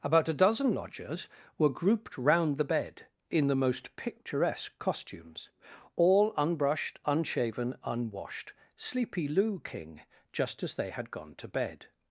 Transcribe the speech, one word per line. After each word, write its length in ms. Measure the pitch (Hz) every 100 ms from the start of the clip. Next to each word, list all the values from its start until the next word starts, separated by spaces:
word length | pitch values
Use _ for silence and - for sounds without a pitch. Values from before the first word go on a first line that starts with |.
About 240 | 151 160 165
a 60 |
dozen 400 | 151 190 226 269
lodgers 540 | 127 90 - 92 170 - - - -
were 100 | 151
grouped 480 | 123 175 220 - -
round 400 | 127 170 160 139
the 60 |
bed 420 | 143 156 90 - - _ _
in 160 | 160 139
the 80 |
most 400 | 135 131 127 -
picturesque 800 | - 233 - - 139 165 - - _
costumes, 720 | - - - 85 82 - - _ - - -
all 380 | - 175 190 214 -
unbrushed, 640 | 151 160 143 151 - -
unshaven, 720 | - 143 156 143 120 110 120 131
unwashed, 680 | 127 120 117 98 82 - - - _
sleepy 520 | _ - 247 240 - 143
loo 320 | 160 220 185
king, 420 | - 101 80 76 - _ _
just 300 | - 131 -
as 100 | 170
they 160 | - 98
had 220 | 107 117
gone 240 | - 78
to 120 | 76 92
bed. 400 | 135 110 78 - _ _